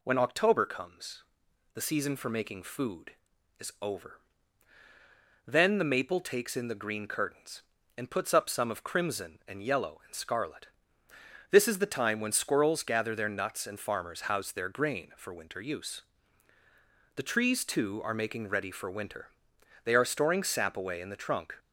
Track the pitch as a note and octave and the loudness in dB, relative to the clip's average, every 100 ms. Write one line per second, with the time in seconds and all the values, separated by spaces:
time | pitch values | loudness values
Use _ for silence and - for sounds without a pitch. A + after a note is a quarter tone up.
0 | - B2+ B2 - A3 G#3+ G2+ - F2+ F2 | 2 2 2 4 6 6 2 -4 -12 -14
1 | - - _ _ _ _ _ - - D#3 | -14 -14 _ _ _ _ _ -8 -2 0
2 | C#3+ C3+ B2+ A2+ G#2 G2 - - B2+ E2 | 0 -2 -2 -2 -4 -8 -10 -4 -4 -4
3 | - - _ _ _ _ - - G#2 F#2+ | -14 -20 _ _ _ _ -14 -6 -6 -6
4 | - - _ _ _ _ _ - - - | -10 -20 _ _ _ _ _ -20 -20 -20
5 | - - _ _ - D3+ F#3 G#3 D#3 B2+ | -20 -20 _ _ 0 4 6 4 2 2
6 | C3+ F3+ - B2 A#2+ C3 A#2+ G#2 G#2+ G#2+ | 2 -2 -2 -6 -4 -6 -6 -6 -6 -6
7 | G2+ - G2 - - - _ _ _ - | -6 -2 -2 -4 -18 -18 _ _ _ -12
8 | B2 F#3 - E3 - - A#2 G#2 - F3+ | -4 -4 4 2 2 -2 -2 -2 -2 -2
9 | F3 B2 F2 F2+ - G2 G#2+ C#3 E2+ D#2 | 0 -4 -8 -14 -14 -8 0 0 -2 -8
10 | - - - A#2 F2 - - _ _ _ | -14 -12 -2 -2 -2 -6 -20 _ _ _
11 | _ - - - - G3+ G3+ F#3+ G3+ C3+ | _ -20 -20 -20 6 8 8 0 -2 2
12 | A2+ G#2+ G#2+ - - C#3+ D3+ D#3+ - A2+ | 2 2 0 0 2 4 6 2 0 0
13 | A2+ A2 G#2 G2+ G2+ - A2 G#2 - G2+ | 0 -2 -2 -2 -4 -4 -8 -6 -2 -2
14 | E2+ E2 - G2+ F#2+ - F#2 A2 D3 G#2 | -2 -8 -2 -2 -2 -6 -6 -2 -2 -2
15 | D#2 - - F2 D#2+ F2+ A#2+ C#3+ - - | -10 -14 -12 -12 -12 -10 -6 -6 -8 -12
16 | _ _ _ _ _ _ _ _ _ _ | _ _ _ _ _ _ _ _ _ _
17 | _ - - A#3 A#3+ - - - G#2 G#2+ | _ -8 -2 2 2 0 0 -2 -2 -2
18 | - A2 A2 A#2 G2+ G2 F#2+ - G2 G2 | -4 -2 -2 -4 -2 -2 -2 -8 -8 -6
19 | G#2 - - _ _ _ _ - - A#2+ | -8 -10 -18 _ _ _ _ -8 4 6
20 | B2 - D3+ F#3 F#3 - G2+ G#2 F#2 F2 | 6 2 2 4 0 0 0 0 -4 -4
21 | F#2 G2+ - A#2 D#2+ - _ | -6 -8 -2 -2 -2 -16 _